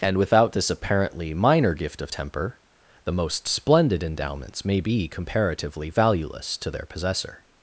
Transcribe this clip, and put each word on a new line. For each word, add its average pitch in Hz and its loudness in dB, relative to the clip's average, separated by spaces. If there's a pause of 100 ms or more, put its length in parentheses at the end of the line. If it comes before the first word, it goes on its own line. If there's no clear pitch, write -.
And 95 2
without 110 6
this - 0
apparently 87 -2
minor 110 4
gift 76 -8
of 73 -8
temper, 76 -6 (420)
the 87 -4
most 87 -2
splendid 139 4
endowments 71 -6
may 98 2
be 101 0
comparatively 80 -2
valueless 104 0
to - -6
their - -10
possessor. - -6 (180)